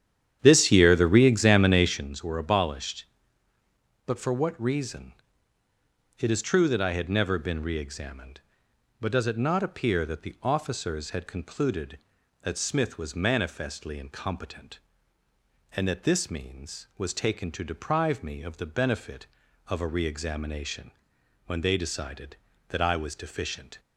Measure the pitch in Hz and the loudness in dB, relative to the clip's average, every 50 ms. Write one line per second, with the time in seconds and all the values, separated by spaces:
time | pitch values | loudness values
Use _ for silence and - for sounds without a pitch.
0 | _ _ _ _ _ _ _ _ - 135 156 151 - - 107 92 87 87 90 85 | _ _ _ _ _ _ _ _ 8 8 8 8 6 6 8 10 10 10 8 8
1 | 87 82 92 120 131 131 117 - - 110 104 101 95 95 92 90 90 85 - - | 6 6 8 8 8 8 4 6 6 8 8 8 8 6 6 6 4 4 0 -6
2 | 71 71 69 - - 85 80 82 78 76 104 101 90 78 71 71 - - - - | -8 -10 -12 -8 -8 -6 -6 -6 0 2 2 2 2 0 -4 -8 -10 -10 -10 -12
3 | - _ _ _ _ _ _ _ _ _ _ _ _ _ _ _ _ _ _ _ | -16 _ _ _ _ _ _ _ _ _ _ _ _ _ _ _ _ _ _ _
4 | _ - 127 - - 139 127 127 151 170 170 - 113 123 139 147 135 113 - 69 | _ -6 -6 -4 -2 -4 -2 0 -2 -4 -4 -2 -2 -2 -2 -2 -4 -6 -10 -14
5 | 65 65 - _ _ _ _ _ _ _ _ _ _ _ _ _ _ _ _ _ | -16 -18 -20 _ _ _ _ _ _ _ _ _ _ _ _ _ _ _ _ _
6 | _ _ _ _ - 113 113 104 - - - 185 170 151 127 104 98 92 87 87 | _ _ _ _ 0 0 0 0 0 2 2 4 4 4 2 0 0 0 0 -2
7 | 85 85 98 107 104 90 95 85 76 87 85 80 78 85 82 76 73 69 - - | -2 0 0 0 2 2 0 -2 -2 -4 -4 -4 -4 -4 -4 -4 -6 -8 -10 -12
8 | 73 69 69 67 67 67 67 - _ _ _ _ _ _ _ _ _ _ _ _ | -12 -12 -14 -16 -18 -20 -20 -20 _ _ _ _ _ _ _ _ _ _ _ _
9 | 113 110 120 131 110 120 107 113 123 151 175 190 196 185 - - - 120 95 85 | -6 -2 -2 0 -2 -2 -2 -2 0 0 0 0 -2 -4 -6 -2 0 2 2 2
10 | 80 76 80 - - - - _ - 120 143 156 - - 127 - - 90 78 78 | 0 -2 -6 -8 -8 -14 -14 _ -2 -2 -2 -2 -2 -6 -8 -6 -6 -6 -6 -6
11 | 76 - - 90 87 - - 90 82 - - - 147 135 98 82 73 69 71 - | -8 -6 -8 -8 -8 -6 -10 -10 -10 -10 -4 -2 -2 -2 -2 -4 -8 -8 -14 -20
12 | _ _ _ _ _ _ _ _ - 92 87 - - - - 143 120 - - - | _ _ _ _ _ _ _ _ -6 -6 -4 -4 -6 -2 0 -2 -2 -2 -4 -10
13 | 82 78 - 85 90 110 131 120 90 80 - - 76 71 - - - 78 76 71 | -10 -8 -6 -2 0 0 0 0 -2 -4 -6 -10 -10 -10 -10 -12 -12 -12 -10 -10
14 | 67 67 - - - 98 90 82 90 - - - - - - - _ _ _ _ | -12 -14 -14 -8 -6 -6 -6 -6 -10 -16 -16 -20 -20 -20 -20 -20 _ _ _ _
15 | _ _ _ _ _ _ _ _ _ _ _ _ _ _ - - 95 92 87 - | _ _ _ _ _ _ _ _ _ _ _ _ _ _ -6 -2 -2 -2 -2 0
16 | - 151 180 180 - - 82 73 64 64 67 67 69 - - - - _ _ - | 0 0 0 0 -2 -6 -8 -10 -10 -12 -16 -16 -16 -16 -16 -18 -18 _ _ -8
17 | 98 87 - - - 113 104 - - 85 - - 87 78 80 - - - 151 160 | -8 -6 -4 -2 -2 -2 -2 -2 -8 -8 -8 -8 -8 -8 -10 -12 -4 -2 0 0
18 | 165 160 143 - - 73 73 73 76 85 82 - 90 80 - 123 127 131 113 - | 0 -2 -2 -4 -6 -10 -10 -10 -10 -12 -10 -10 -10 -6 -2 0 0 0 0 -2
19 | - - 67 65 - _ _ _ _ _ _ _ _ - 98 82 87 80 80 90 | -4 -16 -16 -16 -18 _ _ _ _ _ _ _ _ -6 -4 -4 -2 -2 -2 -2
20 | 82 78 76 76 82 80 76 78 76 76 76 73 73 - - - - - _ _ | -2 -2 -4 -4 -6 -6 -6 -6 -6 -6 -8 -8 -8 -8 -10 -10 -14 -20 _ _
21 | _ _ _ _ _ _ _ _ _ - 90 85 82 92 95 95 85 76 - - | _ _ _ _ _ _ _ _ _ -6 -6 -2 0 0 0 0 -2 -4 -6 -8
22 | 76 67 67 - 71 69 - _ _ _ _ _ _ _ - 85 85 87 87 82 | -8 -10 -12 -14 -16 -18 -20 _ _ _ _ _ _ _ -2 0 2 2 2 0
23 | 78 73 - - - - - - 82 - - - - - - - _ _ _ | -2 -6 -10 -12 -14 -10 -8 -6 -6 -6 -8 -10 -14 -20 -20 -20 _ _ _